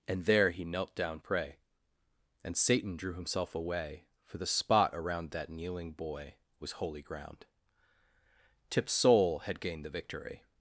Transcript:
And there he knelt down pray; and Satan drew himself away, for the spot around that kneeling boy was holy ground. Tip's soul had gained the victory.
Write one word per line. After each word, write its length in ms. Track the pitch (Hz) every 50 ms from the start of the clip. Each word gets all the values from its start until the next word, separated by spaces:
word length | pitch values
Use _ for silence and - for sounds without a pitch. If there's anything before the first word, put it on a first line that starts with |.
| _
And 180 | - 95 95 82
there 240 | 98 107 107 101 92
he 160 | 85 90 87
knelt 300 | 82 85 92 95 - _
down 240 | - 90 82 80 78
pray; 380 | _ - 98 87 78 71 69 _ _ _ _ _ _ _ _ _ _ _ _ _ _ _ _ _ -
and 100 | - 90
Satan 440 | - - - 123 120 - 104 87
drew 160 | 78 92 92 87
himself 420 | 87 85 - - 95 90 - -
away, 500 | 85 85 87 87 87 80 73 71 80 _ _ _ _ _
for 120 | _ -
the 100 | 85 90
spot 440 | - - - - - 113 107 98 - -
around 380 | 82 82 87 87 85 82 76
that 180 | - 82 76 -
kneeling 440 | 82 82 82 90 90 90 85 82 78
boy 420 | - 82 78 73 71 73 71 - _ _ _ _ _
was 140 | 76 73 -
holy 280 | - 95 82 76 76
ground. 440 | 73 - 78 73 73 - - - - _ _ _ _ _ _ _ _ _ _ _ _ _ _ _ _ _ _ _ _ _ _ _ _ _
Tip's 220 | - - - -
soul 480 | - - - 127 120 107 95 87 80 73
had 220 | - - 95 -
gained 240 | - 90 85 78 73
the 60 | 78
victory. 520 | 76 - - - - 76 62 - - - _ _ _ _